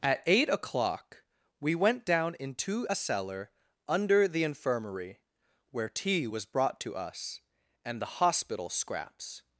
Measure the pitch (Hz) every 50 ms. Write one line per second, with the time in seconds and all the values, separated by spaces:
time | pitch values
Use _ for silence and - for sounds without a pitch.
0 | - 139 135 - - 160 185 233 294 - - - - - - 131 117 95 82 -
1 | - _ - - _ _ _ _ _ _ _ _ 143 151 165 165 190 214 247 254
2 | _ - 170 165 165 170 165 - 135 135 131 - - - 202 233 247 - 196 -
3 | - - 123 98 95 95 95 95 101 _ _ _ _ _ _ _ _ - 156 190
4 | 208 190 202 202 202 185 160 165 160 151 143 - - 135 123 117 107 104 95 95
5 | 90 92 98 _ _ _ _ _ _ _ _ _ _ _ - 120 110 110 _ -
6 | - 196 196 175 135 113 107 110 101 _ - 135 131 131 - _ - 117 - 92
7 | 90 82 - - - - - - _ _ _ _ _ _ _ _ _ 120 120 113
8 | 104 - - - 175 175 165 - - - 113 95 87 85 - - - - 95 82
9 | 73 - _ _ - - - - _ _ _